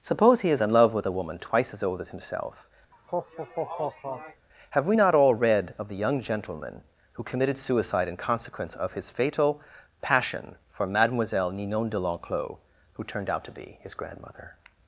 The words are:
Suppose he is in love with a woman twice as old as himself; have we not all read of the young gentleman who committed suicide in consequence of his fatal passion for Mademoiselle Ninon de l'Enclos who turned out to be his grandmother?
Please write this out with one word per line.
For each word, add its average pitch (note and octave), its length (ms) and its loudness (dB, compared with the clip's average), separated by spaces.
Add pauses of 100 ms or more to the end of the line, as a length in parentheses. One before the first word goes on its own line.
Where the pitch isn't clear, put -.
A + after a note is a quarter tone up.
Suppose A#3+ 380 4
he F3+ 80 0
is C#3 120 4
in G#2+ 100 2
love A#2 220 8
with G#2 120 -2
a G2 60 0
woman F2 260 -4
twice - 360 0
as G#2 100 -6
old F2+ 180 -2
as F2+ 80 -10
himself; - 560 -10 (2000)
have C#3 160 2
we G#3 100 4
not G3 200 6
all C#3 200 8
read G#2+ 440 4
of G#2 100 -6
the G#2 80 -10
young A#2 240 0
gentleman E2 600 -8 (300)
who - 120 -10
committed C3+ 320 -2
suicide G#2 500 0
in E2+ 120 -8
consequence - 560 -4
of - 180 -4
his - 160 -8
fatal D3 540 0 (400)
passion - 540 0 (160)
for G2+ 140 -2
Mademoiselle G#2+ 640 0
Ninon G2+ 380 -4
de G#2+ 100 -4
l'Enclos F2 600 -4 (360)
who A2 100 -8
turned G2 260 -6
out D#2+ 160 -4
to - 60 -14
be - 300 -16
his - 120 -14
grandmother? - 600 -14 (320)